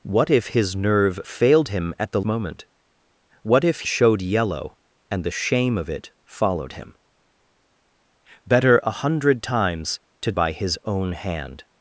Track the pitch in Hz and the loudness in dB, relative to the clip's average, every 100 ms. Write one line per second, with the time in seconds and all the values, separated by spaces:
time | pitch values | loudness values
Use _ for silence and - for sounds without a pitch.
0 | - 101 143 135 - 120 98 98 104 104 | 0 0 4 2 2 -2 0 -2 0 2
1 | 101 92 - - 120 156 135 101 85 - | 2 -2 -12 0 4 4 2 -4 -4 -4
2 | 107 107 101 113 92 - - _ _ _ | -4 -2 -2 -4 -6 -10 -20 _ _ _
3 | _ _ _ _ 110 127 170 156 - - | _ _ _ _ 2 4 4 -2 -6 4
4 | 117 107 92 107 110 76 - _ _ _ | 4 4 0 0 0 -4 -8 _ _ _
5 | _ 98 85 - - 127 127 107 78 73 | _ -4 -4 -6 -2 0 0 -2 -4 -8
6 | - _ _ - 104 90 67 - - _ | -10 _ _ -2 0 0 -6 -12 -16 _
7 | _ _ _ _ _ _ _ _ _ _ | _ _ _ _ _ _ _ _ _ _
8 | _ _ _ - - 123 131 120 - - | _ _ _ -20 0 2 6 4 4 -4
9 | 143 160 139 123 - 120 95 82 80 - | -2 2 2 0 0 0 0 -2 -8 -10
10 | _ _ - 92 82 80 95 87 - 98 | _ _ -4 0 -2 -2 -4 -4 -4 -2
11 | 92 85 98 82 67 64 - _ | -2 -4 -6 -6 -8 -14 -20 _